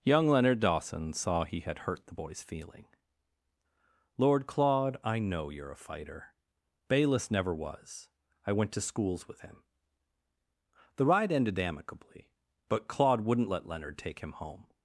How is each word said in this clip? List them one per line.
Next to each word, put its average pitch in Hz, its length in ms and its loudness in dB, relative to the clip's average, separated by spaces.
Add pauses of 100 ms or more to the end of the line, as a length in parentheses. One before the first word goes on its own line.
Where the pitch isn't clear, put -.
Young 156 240 6
Leonard 127 320 6
Dawson 80 540 0
saw 85 300 0
he 85 160 -4
had 80 200 -6
hurt - 280 -6
the - 80 -16
boy's 80 280 -10
feeling. - 460 -14 (1300)
"Lord, 139 300 4
Claude, 135 560 2
I 113 160 0
know 87 300 -2
you're 71 220 -10
a 71 40 -12
fighter. 78 580 -14 (540)
Bayliss 135 420 2
never 92 240 2
was. - 560 -10 (380)
I 101 60 0
went 107 200 0
to 104 80 -4
schools 92 460 -4
with - 140 -18
him." - 240 -20 (1300)
The 135 80 2
ride 190 260 4
ended 113 260 2
amicably, - 760 -8 (360)
but 113 180 -2
Claude 127 360 4
wouldn't 117 280 2
let 92 200 -4
Leonard 76 300 -10
take - 220 -10
him 78 140 -12
home. 78 340 -14 (160)